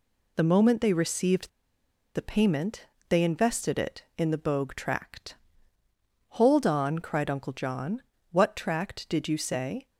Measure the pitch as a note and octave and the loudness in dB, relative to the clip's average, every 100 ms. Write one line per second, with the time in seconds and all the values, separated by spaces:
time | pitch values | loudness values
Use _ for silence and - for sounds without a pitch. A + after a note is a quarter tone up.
0 | _ _ _ - E3 F#3 A3+ A#3 A3 E3 | _ _ _ -2 4 6 6 4 2 2
1 | E3 - F3+ F#3 - _ _ _ _ _ | 0 -2 0 0 -2 _ _ _ _ _
2 | _ - - - G#3+ C#3+ F#3 - - _ | _ -8 -4 2 2 2 -4 -8 -20 _
3 | _ F3 E3+ D#3 A3+ - - C3+ - - | _ 2 2 2 0 0 -4 -4 -4 -8
4 | _ - D#3+ D#3 D#3 C#3+ C#3 - - C3 | _ -4 -2 0 -2 -2 -4 -6 -6 -6
5 | - - - - _ _ _ _ _ _ | -6 -18 -18 -20 _ _ _ _ _ _
6 | _ _ _ - A#3 D4 A3 D3 C#3 D#3+ | _ _ _ 2 4 6 4 0 0 -4
7 | - D#3 D3 C#3 - C3 C3 B2+ C3+ A#3 | -2 -2 -2 -4 -6 -6 -6 -4 -6 -8
8 | _ _ _ E3+ G3 - - D#3+ G3 - | _ _ _ 2 2 0 -4 -4 -4 -10
9 | - D#3+ D3 D#3 - B2+ C3 A3 _ | -4 -4 -2 -4 -4 -4 -4 -8 _